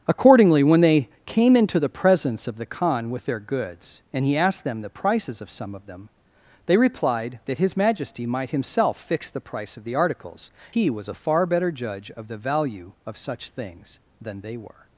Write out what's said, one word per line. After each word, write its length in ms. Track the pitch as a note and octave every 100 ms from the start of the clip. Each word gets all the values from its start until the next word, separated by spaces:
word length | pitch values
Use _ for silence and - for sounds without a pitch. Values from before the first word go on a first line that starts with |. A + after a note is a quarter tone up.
| -
Accordingly, 560 | - C4 C4 G3 D3+
when 180 | C#3 E3
they 280 | E3+ D#3 B2+ _
came 300 | - A3+ A#3+
into 240 | B3 G#3+ F3
the 100 | C#3+
presence 580 | - F#3 F#3 C3+ A2 -
of 100 | A2
the 80 |
khan 460 | A2+ - F3 B2+ A#2
with 140 | B2
their 140 | - A2+
goods, 600 | G#2 C3+ G2 F2 - - _
and 140 | C3+
he 100 | C#3
asked 300 | C#3+ F#3 -
them 180 | C#3 A2
the 80 | G#2
prices 520 | - G3 A3+ - A2
of 100 | G2+
some 240 | - G#2
of 120 | G2 -
them, 220 | F#2 G#2+ _ _ _ _ _ -
they 100 | F#3+
replied 640 | B3+ B3+ C#3+ A#2 A#2+ B2 -
that 120 | C3
his 160 | F#3
majesty 520 | F#3+ G#3 G#3+ C3+ - A#2+
might 240 | B2 C3
himself 500 | C#3+ C3 - F#3+ -
fix 300 | - E3 -
the 100 | B2+
price 360 | - A#2 G#2+ -
of 80 |
the 100 | G#2+
articles, 560 | B2+ F3 C3+ F2+ E2 - _ -
he 200 | A3+ F#3+
was 180 | G#2+ G#2
a 60 |
far 320 | F#2 - D#3 F3+
better 260 | F3 F3+
judge 400 | C3+ A#2 G2+ G2+
of 160 | - A2
the 100 | A2
value 560 | B2 D3+ D3 G2 F2 - -
of 120 | G#2+
such 320 | - A#2+ -
things 500 | - G#2 F2 G2+ - _ _
than 200 | A2+ G2+
they 160 | G#2+ A#2
were. 300 | G2+ - _